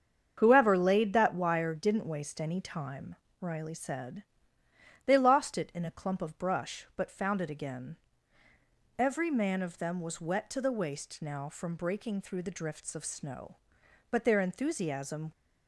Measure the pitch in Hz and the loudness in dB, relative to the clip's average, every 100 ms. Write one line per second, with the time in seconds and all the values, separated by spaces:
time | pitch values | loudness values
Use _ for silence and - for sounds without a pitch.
0 | _ _ _ - 220 269 220 185 180 202 | _ _ _ 4 10 10 10 6 6 4
1 | 220 220 220 175 175 165 165 160 208 214 | 4 4 4 2 0 0 -2 0 0 0
2 | 165 151 147 - 156 180 - 175 135 135 | -2 -6 -8 -6 -4 -4 -6 -8 -8 -10
3 | 175 175 _ _ 180 160 160 165 - 135 | -12 -16 _ _ -6 -6 -6 -10 -8 -8
4 | 127 170 - _ _ _ _ _ - - | -8 -12 -18 _ _ _ _ _ -20 -8
5 | - 269 254 285 - - 151 175 170 - | 4 6 8 6 2 -6 -6 -6 -8 -6
6 | 190 190 160 - 185 165 - - - - | -4 -4 -6 -4 -2 -2 -4 -12 -12 -6
7 | 180 - 196 202 165 147 143 127 131 165 | -6 -2 -2 -2 -2 -6 -8 -8 -12 -14
8 | _ _ _ _ _ _ _ _ _ - | _ _ _ _ _ _ _ _ _ -2
9 | 262 262 339 262 202 190 180 - 170 180 | 0 0 0 2 2 0 -4 -4 -4 -4
10 | 165 - 160 190 - 277 262 226 160 143 | -6 -6 -2 -4 -2 -2 -2 0 -4 -4
11 | - - 156 143 143 - 170 165 175 208 | -12 -10 -8 -6 -8 -8 -8 -4 -4 -4
12 | 240 202 - 185 180 - 160 151 - 160 | -4 -6 -6 -6 -6 -6 -8 -8 -12 -10
13 | - - 147 123 - - _ _ _ _ | -10 -10 -10 -10 -12 -18 _ _ _ _
14 | _ 233 - 208 185 - 285 330 165 139 | _ 0 4 4 2 -2 -4 -2 -4 -4
15 | 139 151 156 _ _ _ | -6 -8 -8 _ _ _